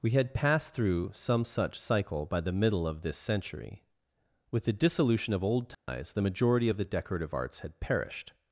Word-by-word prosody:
We 115 - +1
had 130 0 +3
passed 155 +1 +2
through 95 - 0
some 120 -2 +1
such 115 -1 -1
cycle 100 -9 0
by 85 +3 -1
the 90 - -3
middle 95 -3 +2
of 80 0 -6
this 75 -3 -3
century. 105 -4 -4 0.7
With 115 -1 -2
the 115 - +2
dissolution 120 -4 +3
of 95 -1 -1
old 120 +4 0
ties 60 - -8
the 105 - 0
majority 120 +5 +3
of 110 -3 +1
the 100 - -1
decorative - - -4
arts - - -4
had - - -12
perished. - - -3
110 Hz, 190 wpm, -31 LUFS, 90-120 Hz, 0.7 s, had